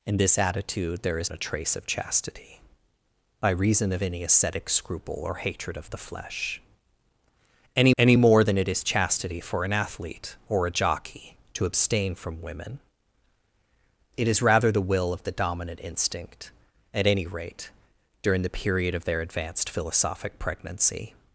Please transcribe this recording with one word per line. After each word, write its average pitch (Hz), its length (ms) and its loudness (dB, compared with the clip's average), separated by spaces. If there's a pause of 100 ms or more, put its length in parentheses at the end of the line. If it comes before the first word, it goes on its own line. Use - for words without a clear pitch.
In 104 120 0
this 98 220 4
attitude 92 640 -2
there 85 160 -2
is 82 120 -4
a 80 60 -10
trace - 380 -4
of - 100 -8
chastity, - 720 -4 (800)
by 101 120 2
reason 98 400 2
of 90 100 -2
any 90 220 -4
ascetic 85 440 0
scruple 76 540 -4
or 85 140 -4
hatred 85 420 -6
of - 140 -12
the - 60 -8
flesh, - 600 -10 (1160)
any 127 220 8
any 120 180 8
more 113 300 8
than 98 120 2
it 90 120 2
is - 140 -2
chastity 87 580 -2
for 90 240 -4
an 101 80 -2
athlete - 640 -6 (100)
or 95 180 0
a 87 60 -2
jockey - 680 -4 (180)
to 95 100 0
abstain 98 500 0
from 82 260 -10
women; 85 380 -10 (1400)
it 117 140 2
is 107 120 2
rather 110 300 6
the 101 160 2
will 92 240 2
of 87 120 -6
the 95 80 -4
dominant 87 520 -4
instinct, - 680 -6 (420)
at 101 120 0
any 98 200 4
rate, 85 440 -12 (520)
during 92 220 2
the - 140 -4
period 90 380 0
of 85 80 -4
their 82 160 -2
advanced 85 500 -6
philosophic - 720 -4
pregnancy. - 760 -4 (200)